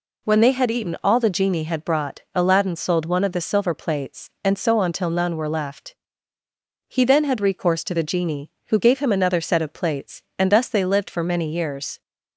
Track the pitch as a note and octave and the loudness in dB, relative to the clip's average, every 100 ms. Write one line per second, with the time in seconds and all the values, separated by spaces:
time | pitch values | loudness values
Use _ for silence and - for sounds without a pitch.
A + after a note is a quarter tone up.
0 | _ _ - G#3+ A#3 B3+ B3 A#3 F#3+ E3 | _ _ 0 4 4 4 0 0 -4 -2
1 | - A#3+ A3+ F3+ G3 F3 D#3 D#3+ - D#3+ | 0 2 2 0 0 0 -2 -4 -2 -2
2 | C#3+ - _ F3+ F3+ F#3+ F#3+ E3+ - E3+ | -2 -10 _ 0 2 2 2 -4 0 0
3 | D#3+ F3+ G3 F3 - G3+ F#3+ D#3 - D3 | 0 0 0 -2 -2 -2 0 -4 -4 -4
4 | C3+ - - _ G3 G3 - A3+ F3+ E3 | -4 -12 -20 _ -2 0 0 2 0 -2
5 | F3 E3+ F3 D#3+ D3+ D#3 C#3+ - - _ | -2 0 -2 -2 -4 -4 -6 -12 -20 _
6 | _ _ _ _ _ _ _ _ _ - | _ _ _ _ _ _ _ _ _ 0
7 | B3 C#4+ D4 A#3 G3+ F#3 F3+ E3 - E3 | 4 4 2 0 0 0 -2 -2 -2 -4
8 | D#3 F3+ F3 C#3+ C#3+ _ _ G#3+ A#3 C4+ | -2 -2 -2 -6 -10 _ _ 4 4 4
9 | C4+ G3 F#3 F3 - E3+ D#3 - E3+ C#3+ | 0 2 2 0 0 -2 -2 -4 -4 -4
10 | - - _ - F#3 G#3 B3 G#3 F#3 G3+ | -8 -20 _ -2 2 4 2 0 2 0
11 | G3 - E3+ F3 D#3+ E3 D#3+ C#3 - - | -2 -4 -2 -2 -2 -2 -4 -6 -10 -12
12 | _ _ _ | _ _ _